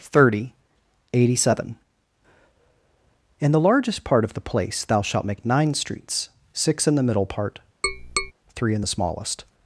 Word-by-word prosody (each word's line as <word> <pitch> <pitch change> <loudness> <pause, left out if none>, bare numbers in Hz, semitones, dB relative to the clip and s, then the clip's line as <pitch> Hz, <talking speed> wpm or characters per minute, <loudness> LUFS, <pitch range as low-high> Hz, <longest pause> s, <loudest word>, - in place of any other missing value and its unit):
Thirty 120 -4 +4 0.6
(eighty 120 0 +4
seven). - - 0 1.6
In 145 -1 +2
the 155 - +5
largest 225 - +3
part - - +3
of - - -3
the - - -8
place - - -3
thou 105 -3 +1
shalt 95 - -2
make 100 0 -7
nine 145 +5 +2
streets, 145 - -3 0.2
six 155 0 +1
in 155 - +5
the 140 - +2
middle 105 -6 +1
part, 100 0 -6 1.0
three 110 -3 0
in 105 - -2
the 105 - -4
smallest. - - -3
125 Hz, 150 wpm, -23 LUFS, 105-150 Hz, 1.6 s, the